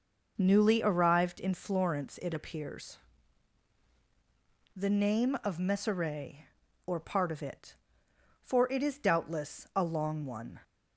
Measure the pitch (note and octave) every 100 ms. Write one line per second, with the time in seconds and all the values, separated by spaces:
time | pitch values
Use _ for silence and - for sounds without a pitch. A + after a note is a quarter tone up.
0 | _ _ _ - F#3 G3+ G#3 A3+ G#3+ F3
1 | E3+ F3 F3+ - F#3+ F#3 - F#3+ F#3 D3
2 | C#3 - F3 D#3+ - D#3 D3 - - -
3 | _ _ _ _ _ _ _ _ _ _
4 | _ _ _ _ _ _ _ F#3 G3 G3+
5 | G#3 G#3+ B3 C#4 G#3 E3 F3+ G3+ - F#3
6 | E3 D3+ C#3+ C#3+ - _ _ _ - E3+
7 | - G3 F3+ D3+ C#3+ - - - _ _
8 | _ _ _ _ - B3 B3 C4 C#4+ -
9 | G3 E3+ - D#3+ D3 - - G3 E3+ D#3+
10 | D#3 D#3 C#3+ A2+ A#2 - - _ _